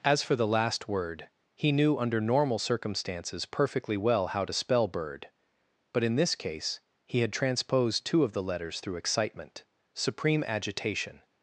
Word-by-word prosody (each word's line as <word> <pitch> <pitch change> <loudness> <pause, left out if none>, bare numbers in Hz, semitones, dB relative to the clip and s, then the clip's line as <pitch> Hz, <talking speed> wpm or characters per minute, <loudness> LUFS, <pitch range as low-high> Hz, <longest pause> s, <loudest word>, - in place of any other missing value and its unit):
As 145 +1 +5
for 145 - +2
the 115 -4 +1
last 110 +1 +1
word, 90 -6 -4 0.2
he 150 - +2
knew 150 0 +4
under 120 -2 0
normal 120 +2 +3
circumstances 100 -6 -3
perfectly 130 -6 -1
well 110 -2 +2
how 100 0 -1
to - - -8
spell 120 -4 +3
"bird," 90 - -7 0.7
but 120 - +2
in 115 0 +2
this 165 +5 +4
case 80 0 -4 0.3
he 125 - 0
had 115 -3 +1
transposed 125 -2 +1
two 165 -2 +4
of 110 - 0
the 100 - -2
letters 90 -4 -5
through - - -7
excitement, - - -2 0.3
supreme 155 -1 +1
agitation. 105 -2 -3
115 Hz, 165 wpm, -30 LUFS, 100-135 Hz, 0.7 s, As